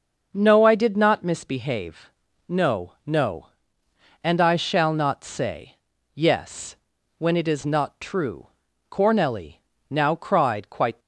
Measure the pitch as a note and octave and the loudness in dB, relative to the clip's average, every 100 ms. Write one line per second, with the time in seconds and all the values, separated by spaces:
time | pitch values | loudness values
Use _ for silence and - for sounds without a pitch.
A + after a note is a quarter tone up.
0 | _ _ _ G3 G#3+ G#3+ A3 A3 A#3 G3+ | _ _ _ 0 4 6 6 4 0 2
1 | G#3+ G#3+ F3 E3 - C3 B2+ A#2 E2+ - | 2 2 -2 -4 -4 -8 -4 -6 -6 -14
2 | - _ _ _ - F3+ E3 G#2 F2+ _ | -20 _ _ _ -6 -2 0 0 -6 _
3 | - D#3 A#2+ E2 _ _ _ _ _ _ | -4 -2 -2 -4 _ _ _ _ _ _
4 | _ _ D#3+ F3 E3+ E3+ - F#3 D#3+ D#3 | _ _ -4 2 2 2 0 0 0 0
5 | C#3+ - - - A#2 D2+ - _ _ _ | -2 -4 -10 -6 -6 -6 -16 _ _ _
6 | _ - D#3+ G#2+ - - - - _ _ | _ -2 0 0 -4 -18 -18 -20 _ _
7 | _ _ E3 E3+ D#3+ D3 D3 D3 C#3 _ | _ _ -2 0 -2 -4 -2 -2 -2 _
8 | - G3 C#3 D2+ - _ _ _ _ - | -8 -4 -4 -8 -18 _ _ _ _ 0
9 | G3+ A3 D3+ A2 D#2 - _ _ _ D3 | 2 2 0 -4 -12 -20 _ _ _ 0
10 | D3 E3 - F3+ C3+ G#2+ - - B2 - | 0 -2 0 2 2 -2 -8 -2 -2 -2